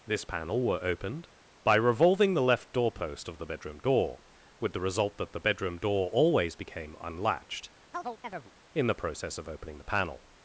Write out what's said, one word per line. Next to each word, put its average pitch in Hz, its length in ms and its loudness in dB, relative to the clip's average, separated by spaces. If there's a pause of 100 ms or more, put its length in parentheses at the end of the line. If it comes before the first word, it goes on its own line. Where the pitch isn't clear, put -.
This 107 200 -2
panel 87 380 -2
were 90 200 0
opened, 95 460 -4 (340)
by 107 140 6
revolving 170 580 6
the 147 80 2
left 123 300 2
doorpost 104 560 -2
of 82 100 -10
the 85 80 -8
bedroom 78 340 -8
door, 98 420 2 (380)
with 107 120 -2
the 98 80 -4
result 95 400 0
that 90 160 -6
the 87 60 -6
bedroom 92 400 0
door 98 340 0
always 117 440 4
became 78 440 -12
unlatched, 85 720 -4 (1040)
in 135 140 2
the 107 80 2
process 80 420 -6
of 78 100 -10
opening 78 300 -12
the 69 60 -16
panel. 87 420 -4 (180)